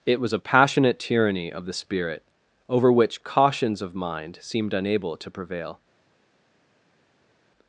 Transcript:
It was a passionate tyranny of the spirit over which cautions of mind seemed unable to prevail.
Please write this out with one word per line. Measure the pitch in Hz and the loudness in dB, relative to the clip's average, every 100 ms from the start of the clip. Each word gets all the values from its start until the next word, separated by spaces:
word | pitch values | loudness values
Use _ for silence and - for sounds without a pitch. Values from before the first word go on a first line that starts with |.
It | - 123 | 0 0
was | 120 | 0
a | 104 | -4
passionate | - 131 139 - 131 - | 2 4 6 4 2 0
tyranny | - 120 107 95 85 | 0 2 2 0 -6
of | 85 | -8
the | 90 | -10
spirit | - - 95 85 76 _ _ _ _ - | -12 -6 -4 -4 -8 _ _ _ _ -2
over | 123 123 | 4 6
which | 120 110 - | 6 4 0
cautions | - - 139 135 120 104 | -2 2 4 2 -4 -4
of | 95 | -8
mind | 92 87 80 78 90 | -6 -6 -8 -10 -16
seemed | - 117 107 | -8 -6 -2
unable | 98 101 107 90 76 | -4 -2 -2 -4 -10
to | - | -12
prevail. | 98 85 90 80 85 _ _ _ _ _ _ _ _ _ _ _ _ _ _ _ _ _ _ | -12 -10 -10 -10 -14 _ _ _ _ _ _ _ _ _ _ _ _ _ _ _ _ _ _